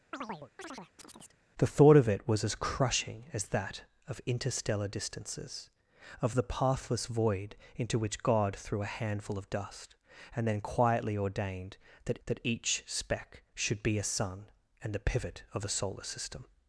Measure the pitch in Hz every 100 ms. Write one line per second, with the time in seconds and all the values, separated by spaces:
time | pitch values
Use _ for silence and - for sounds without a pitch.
0 | _ 285 226 170 143 - 359 254 175 -
1 | - - - _ _ - 131 - 143 147
2 | 117 98 - 107 107 - - - 127 -
3 | - 107 120 110 - 110 95 - - _
4 | - 120 - 123 127 - - 104 101 110
5 | - - 107 - - - - _ _ _
6 | - - 123 120 - - 131 131 - 117
7 | - 117 110 95 104 - - - 120 120
8 | 110 - - 110 101 98 - 104 101 -
9 | 110 101 - 101 98 104 98 - - -
10 | _ - - - 113 104 - - 120 117
11 | 110 104 98 101 98 92 95 - - -
12 | - 120 - 117 120 117 - - - -
13 | - 104 - - _ - - 107 117 104
14 | - - 101 98 101 _ _ _ 113 104
15 | - 117 90 - - 104 101 - 98 107
16 | - - - 139 - _